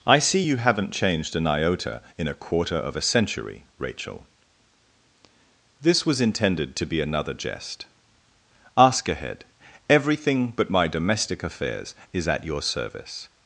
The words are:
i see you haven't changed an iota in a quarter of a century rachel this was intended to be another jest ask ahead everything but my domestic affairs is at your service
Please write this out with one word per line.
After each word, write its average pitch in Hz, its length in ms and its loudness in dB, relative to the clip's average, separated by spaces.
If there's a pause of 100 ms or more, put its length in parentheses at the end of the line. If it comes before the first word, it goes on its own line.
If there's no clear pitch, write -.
i 131 140 8
see 190 220 0
you 151 180 2
haven't 110 360 2
changed 82 420 0
an 80 100 0
iota 78 560 0 (160)
in 82 100 -4
a 71 60 -4
quarter 85 440 -2
of 71 180 -4
a 78 60 -4
century 60 640 -2 (120)
rachel 53 500 -10 (1500)
this 170 240 4
was 135 160 2
intended 95 560 2
to 87 80 -2
be 78 160 -2
another 73 320 -2
jest - 520 -10 (920)
ask 127 320 6
ahead 67 360 -6 (440)
everything 139 680 2
but 104 160 0
my 90 160 4
domestic 87 560 -2
affairs 60 520 -6 (180)
is 85 160 -2
at 78 160 -2
your 73 160 -4
service - 680 -8 (160)